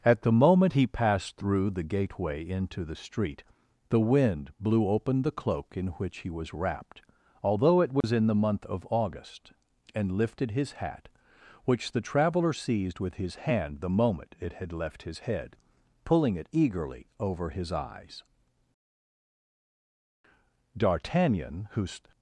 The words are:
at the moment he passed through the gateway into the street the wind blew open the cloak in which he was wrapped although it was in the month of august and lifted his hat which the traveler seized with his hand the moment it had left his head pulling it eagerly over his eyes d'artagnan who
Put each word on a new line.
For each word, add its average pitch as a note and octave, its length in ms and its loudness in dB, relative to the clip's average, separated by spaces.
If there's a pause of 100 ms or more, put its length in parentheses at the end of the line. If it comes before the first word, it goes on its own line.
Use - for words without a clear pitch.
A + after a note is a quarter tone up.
at A#2+ 200 4
the A#2 80 4
moment F3 420 6
he C3+ 140 4
passed G#2+ 500 0
through G2 340 0
the F#2 120 -4
gateway E2 640 -4
into F#2 360 -4
the D#2 120 -8
street - 480 -6 (460)
the A#2 100 4
wind A2 600 2
blew A2 280 2
open C3 340 0
the B2+ 100 -2
cloak - 460 -6
in F#2 100 -4
which F2+ 320 -6
he - 100 -8
was E2 260 -8
wrapped E2 480 -6 (400)
although A#2+ 380 4
it C3 120 -2
was C3 180 0
in A2+ 160 4
the A2 80 4
month G#2 300 0
of F#2 240 -6
august - 600 -6 (420)
and G2 240 -2
lifted A2+ 340 -2
his C#3 220 -4
hat - 340 -10 (580)
which - 260 0
the A#2+ 100 0
traveler E3 500 2
seized G2+ 480 -2
with F#2 160 -4
his F2+ 200 -4
hand D2+ 460 -4
the F2+ 80 -4
moment G2 500 0
it - 140 -6
had E2+ 200 -10
left E2 300 -6
his D#2+ 160 -10
head D#2 360 -6 (480)
pulling D3+ 320 2
it D#2+ 160 -8
eagerly F2+ 560 -2 (100)
over F2 320 -4
his E2+ 220 -6
eyes F#2 500 -8 (2500)
d'artagnan G2+ 960 0
who G2+ 160 -2 (340)